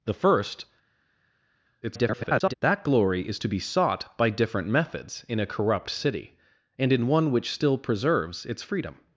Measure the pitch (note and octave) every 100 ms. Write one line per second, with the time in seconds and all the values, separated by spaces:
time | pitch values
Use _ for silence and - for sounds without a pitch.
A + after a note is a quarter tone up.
0 | - G2+ F#3+ C#3+ G#2 - - _ _ _
1 | _ _ _ _ _ _ _ _ A2+ -
2 | A#2 - - D3 F#3+ - C#3 - - B2+
3 | G2 F#2 F#2 G#2 G#2+ F#2+ - F#3 E3 F#2+
4 | - - A#2 G#2 A2+ G2+ F2+ C3 D#3+ C#2
5 | - - - A2 G2+ - G#2+ G2 - -
6 | D3 F#2+ - _ _ _ _ - C3 B2+
7 | A#2+ D#3 D#3 A#2 - - D3 C3+ - G#2+
8 | C3+ D3 E2 F2+ - A2+ - G3 E2 C2+
9 | _